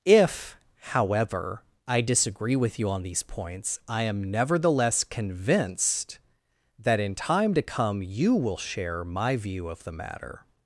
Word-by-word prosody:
If, 200 Hz, -2 st, +6 dB, 0.2 s
however, 105 Hz, +2 st, -1 dB, 0.3 s
I 120 Hz, -1 st, +3 dB
disagree 115 Hz, -1 st, +2 dB
with 120 Hz, -4 st, 0 dB
you 105 Hz, -3 st, 0 dB
on 95 Hz, -1 st, -3 dB
these 90 Hz, -2 st, -2 dB
points, 90 Hz, +3 st, -6 dB
I 115 Hz, -1 st, -2 dB
am 100 Hz, -3 st, -3 dB
nevertheless 130 Hz, -, +3 dB
convinced, 95 Hz, -3 st, 0 dB, 0.6 s
that 115 Hz, -2 st, +2 dB
in 100 Hz, -1 st, -2 dB
time 195 Hz, -, +1 dB
to 150 Hz, -, +3 dB
come 105 Hz, -7 st, -2 dB
you 115 Hz, -, +1 dB
will 230 Hz, -, 0 dB
share 85 Hz, 0 st, -5 dB
my 110 Hz, +9 st, -1 dB
view 95 Hz, -7 st, -6 dB
of 85 Hz, -, -11 dB
the 85 Hz, -, -10 dB
matter. 80 Hz, -, -12 dB
110 Hz, 145 wpm, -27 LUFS, 95-125 Hz, 0.6 s, If